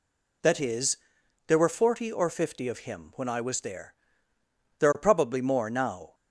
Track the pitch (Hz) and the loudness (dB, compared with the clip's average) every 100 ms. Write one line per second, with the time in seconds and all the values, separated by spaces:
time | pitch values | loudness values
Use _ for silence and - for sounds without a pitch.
0 | _ _ _ _ 165 170 131 113 135 - | _ _ _ _ 2 2 -2 -2 -2 -4
1 | _ _ _ _ - 240 165 - 226 226 | _ _ _ _ 2 4 4 4 0 2
2 | 226 - 170 - 160 - 123 110 - 92 | -6 -2 -2 0 -4 -2 -8 -8 -10 -12
3 | 78 - 127 120 120 123 113 90 82 _ | -14 -8 -4 -4 -4 -6 -8 -12 -16 _
4 | _ _ _ _ _ _ _ _ 151 143 | _ _ _ _ _ _ _ _ 2 4
5 | 196 180 127 131 127 135 110 123 127 92 | 4 4 2 -2 0 0 0 -2 -2 -4
6 | 85 _ _ | -14 _ _